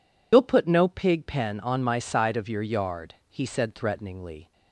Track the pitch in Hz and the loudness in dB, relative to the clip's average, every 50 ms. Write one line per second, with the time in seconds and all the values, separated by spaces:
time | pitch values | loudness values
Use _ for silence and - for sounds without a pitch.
0 | _ _ _ _ _ _ 220 262 277 - - 233 - 170 170 170 180 185 _ - | _ _ _ _ _ _ 6 6 6 6 2 2 4 4 4 4 4 2 _ 0
1 | - 190 170 165 147 - - 143 117 107 104 104 92 123 127 135 127 123 117 120 | 0 0 0 0 -2 -6 -4 -4 -2 -2 -4 -6 -4 -2 -2 0 0 0 0 -2
2 | - - - 123 113 113 107 117 101 117 110 104 107 104 113 104 98 92 87 85 | -4 -2 0 0 2 2 0 -4 -6 -4 -6 -6 -4 -2 -2 -2 -2 -2 -6 -8
3 | 82 80 - _ _ _ _ - 135 - - - 120 110 - - - 107 101 - | -12 -16 -20 _ _ _ _ -8 -8 -6 -2 -4 -4 -4 -6 -6 -4 -4 -4 -4
4 | 107 95 92 95 90 85 80 78 82 _ _ _ _ _ | -8 -12 -12 -12 -12 -12 -14 -14 -18 _ _ _ _ _